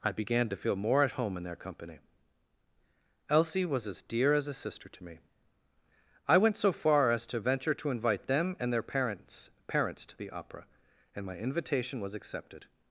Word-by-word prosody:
I 110 - +2
began 115 +3 0
to 100 - -4
feel - - 0
more 115 +9 +4
at 135 - +2
home 110 -8 -3
in 90 - -7
their 90 -1 -7
company. - - -12 1.3
Elsie 160 +5 +4
was 130 -9 -1
as 100 -3 -7
dear 130 +5 +2
as 145 -1 +2
a 145 - -4
sister - - -8
to - - -18
me. 85 -2 -13 1.1
I 170 +5 +8
went 220 0 +4
so 200 - +4
far 145 -7 +4
as 115 0 -1
to 120 - -3
venture 130 +6 +1
to 145 - -3
invite 115 -5 0
them 170 +7 +1
and 125 0 -1
their 115 -2 +1
parents 125 -8 -4 0.2
parents - - -1
to - - -14
the - - -8
opera, - - -11 0.5
and 100 - -7
my 95 -2 -8
invitation 130 - -2
was 100 0 -6
accepted. 105 - -10
125 Hz, 190 wpm, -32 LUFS, 105-145 Hz, 1.3 s, I